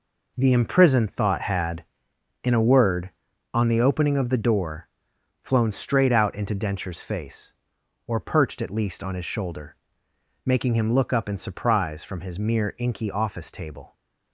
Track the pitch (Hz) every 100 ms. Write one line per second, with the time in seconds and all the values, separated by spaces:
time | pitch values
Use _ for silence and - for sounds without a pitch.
0 | _ _ _ - 131 123 117 - 175 131
1 | 107 - 104 82 - 92 85 85 - _
2 | _ _ _ _ 123 120 113 135 104 90
3 | 92 _ _ _ _ 117 120 117 123 139
4 | 147 139 123 123 117 107 82 78 - _
5 | _ _ _ _ - 131 113 - - 139
6 | 135 117 107 104 101 101 101 98 92 87
7 | - 98 71 - - _ _ _ _ _
8 | - 113 - 156 135 - 113 107 104 -
9 | 90 92 87 - 92 80 73 _ _ _
10 | _ _ _ _ - 127 127 113 110 123
11 | 127 120 104 101 - - 123 107 82 78
12 | - 92 92 87 107 113 104 - 123 110
13 | 107 95 110 - - - 80 71 - _
14 | _ _ _